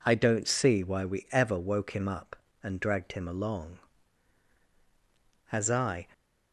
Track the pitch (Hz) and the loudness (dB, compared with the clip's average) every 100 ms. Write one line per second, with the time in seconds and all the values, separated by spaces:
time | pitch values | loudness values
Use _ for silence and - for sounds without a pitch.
0 | - 117 120 113 - - 139 104 90 95 | 2 4 4 4 0 4 4 4 2 -2
1 | 95 95 - 131 117 92 90 101 98 104 | -2 -4 0 0 2 0 0 -2 -2 -4
2 | 98 95 - - _ _ 104 92 107 98 | -4 -4 -10 -20 _ _ -8 -4 0 -2
3 | 87 104 87 92 107 101 80 90 _ _ | -2 -8 -6 -4 -4 -4 -8 -16 _ _
4 | _ _ _ _ _ _ _ _ _ _ | _ _ _ _ _ _ _ _ _ _
5 | _ _ _ _ _ 110 104 123 123 90 | _ _ _ _ _ -2 0 2 0 -4
6 | - _ _ _ _ | -10 _ _ _ _